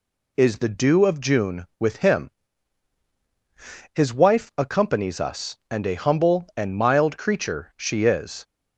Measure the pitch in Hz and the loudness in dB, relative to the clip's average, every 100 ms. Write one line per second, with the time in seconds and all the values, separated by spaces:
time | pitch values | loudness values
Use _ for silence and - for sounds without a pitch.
0 | _ _ _ - 127 104 120 101 131 175 | _ _ _ 2 2 2 -6 0 2 4
1 | 196 156 131 139 98 87 90 _ 110 - | 2 0 0 0 0 -6 -14 _ -4 2
2 | 196 113 71 _ _ _ _ _ _ _ | 2 2 -4 _ _ _ _ _ _ _
3 | _ _ _ _ _ _ - - - - | _ _ _ _ _ _ -20 -20 -8 -2
4 | 139 120 180 226 - - 139 185 208 113 | -2 4 4 4 -2 -6 -2 -2 0 0
5 | 95 85 71 - - - _ 107 95 90 | -2 -4 -6 -6 -14 -14 _ -6 -4 -2
6 | 147 156 170 175 175 - 101 98 117 139 | 0 2 2 0 -4 -8 -6 0 2 2
7 | 151 143 - 208 - 78 73 _ - 110 | 2 -2 -4 -4 -4 -8 -10 _ -6 0
8 | 113 87 - - - _ _ | 2 2 -4 -16 -18 _ _